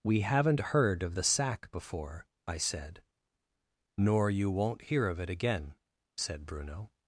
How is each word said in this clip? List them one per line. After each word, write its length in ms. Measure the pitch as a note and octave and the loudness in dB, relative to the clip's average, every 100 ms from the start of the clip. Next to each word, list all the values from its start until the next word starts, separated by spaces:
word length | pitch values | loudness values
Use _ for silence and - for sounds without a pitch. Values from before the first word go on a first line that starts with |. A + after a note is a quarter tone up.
("We 180 | G#2+ A2 | 4 2
haven't 500 | G#2 C#3 D3+ D3 - | 4 2 4 2 2
heard 320 | D3+ A#2 F2+ | 2 4 2
of 140 | F2 | -2
the 100 | F2 | 0
sack 480 | - - C3+ A2+ - | 0 2 0 -4 -8
before," 520 | F2+ - E2+ D2+ E2 - _ - | -12 -8 -8 -8 -12 -16 _ -8
I 100 | E2 | -4
said. 460 | - D#2 D2 E2+ _ _ _ _ _ _ _ _ _ - | -4 -4 -10 -16 _ _ _ _ _ _ _ _ _ 2
"Nor 340 | G#2 G#2+ G#2 | 4 6 4
you 180 | G2 G2+ | 2 2
won't 440 | F#2+ G#2+ A#2 - | 2 0 -2 -2
hear 160 | D3+ G#2+ | 0 0
of 100 | F2 | -2
it 100 | F2 | -4
again," 460 | F2+ A#2+ G2 D2 - _ _ _ - | -2 0 0 -4 -14 _ _ _ -8
said 300 | - D2+ D2+ | -6 -6 -8
Bruno). 440 | D#2 D2 D#2+ G#2+ _ | -8 -8 -10 -12 _